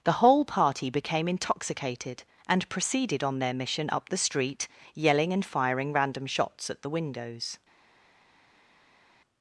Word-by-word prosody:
The 170 - +3
whole 265 +5 +8
party 135 - +1
became 155 +4 -1
intoxicated, 140 -8 -3 0.2
and 180 0 +2
proceeded 190 - 0
on 135 -1 -1
their 130 -1 -1
mission 130 +5 -2
up - - -2
the 185 - -2
street 140 -6 0 0.3
yelling 155 +2 +4
and 195 +1 0
firing 130 +1 0
random 135 -2 0
shots 135 - -2
at - - -11
the 140 - -7
windows. 120 -7 -5
145 Hz, 135 wpm, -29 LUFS, 130-170 Hz, 0.3 s, whole